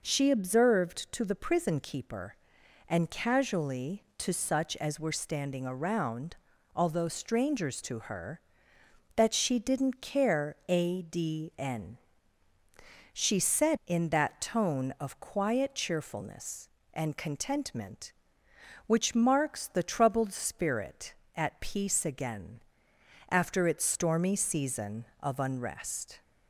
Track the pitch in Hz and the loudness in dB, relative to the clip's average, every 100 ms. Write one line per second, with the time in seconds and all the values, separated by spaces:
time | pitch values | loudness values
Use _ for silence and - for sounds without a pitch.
0 | - - 277 254 180 226 247 202 175 - | -2 2 4 4 4 6 8 6 2 -4
1 | - - 202 196 - 339 262 151 - 139 | -10 -4 -2 -2 0 2 2 -2 -2 -8
2 | - 104 90 - _ _ - - - 170 | -8 -10 -10 -14 _ _ -20 -20 -2 0
3 | 165 - 233 262 262 185 147 127 131 202 | 0 -2 2 2 2 -2 -2 -4 -6 -8
4 | _ - - 175 - 156 165 - 151 147 | _ -8 -4 -2 0 0 0 -2 -4 -2
5 | 156 151 - 151 143 135 131 127 170 220 | -4 -4 -4 -4 -4 -4 -6 -4 -2 0
6 | 135 117 156 - _ _ _ - 175 170 | 0 -4 -8 -12 _ _ _ 0 0 2
7 | 170 - - 226 277 294 151 - - 117 | -2 -4 -2 0 2 0 -2 -4 -6 -8
8 | - 98 85 160 _ _ _ _ - - | -6 -8 -8 -10 _ _ _ _ -20 -20
9 | _ - 220 - - 247 - 262 269 247 | _ 4 4 4 0 0 2 2 2 0
10 | - 277 262 151 147 - - 175 175 185 | -2 2 4 4 0 -6 0 2 2 -2
11 | 165 170 160 156 156 - - 117 92 120 | -4 -2 -2 -2 -6 -6 -4 -4 -8 -14
12 | _ _ _ _ _ _ _ - - - | _ _ _ _ _ _ _ -20 -20 -20
13 | - - - 196 - - 302 311 - 175 | -16 -4 0 2 2 4 2 2 0 0
14 | 165 156 147 - - 233 196 135 131 - | 2 2 2 -2 -2 0 2 0 -2 -4
15 | 139 - - 202 202 247 269 - - 160 | -10 -10 -6 -2 0 0 0 -2 -2 -4
16 | - 101 - - - - - _ _ - | -4 -10 -10 -12 -12 -12 -16 _ _ -4
17 | 156 147 160 143 - 285 269 123 98 113 | -4 -4 -6 -6 -2 -2 -2 -8 -8 -12
18 | - _ _ _ _ - - - - 226 | -16 _ _ _ _ -20 -20 -20 2 2
19 | - 233 240 269 302 - - 185 - - | 4 4 6 6 2 -4 -4 -2 -2 4
20 | 226 214 220 - - - 165 117 76 - | 6 6 -2 -4 -6 -2 0 0 -4 -12
21 | - - _ - 156 - - 202 196 - | -16 -18 _ -4 -4 -4 -4 -2 0 0
22 | 160 131 127 107 85 123 _ _ _ _ | -2 -4 -6 -6 -10 -16 _ _ _ _
23 | _ - - 180 170 190 175 - - - | _ -20 0 0 2 2 2 2 0 2
24 | 170 165 185 196 - 160 135 120 101 110 | 2 4 2 2 0 0 -2 -2 -4 -6
25 | 117 _ 147 135 135 131 120 - - - | -10 _ -4 -2 -2 0 -2 -4 -6 -6
26 | - - _ _ | -8 -16 _ _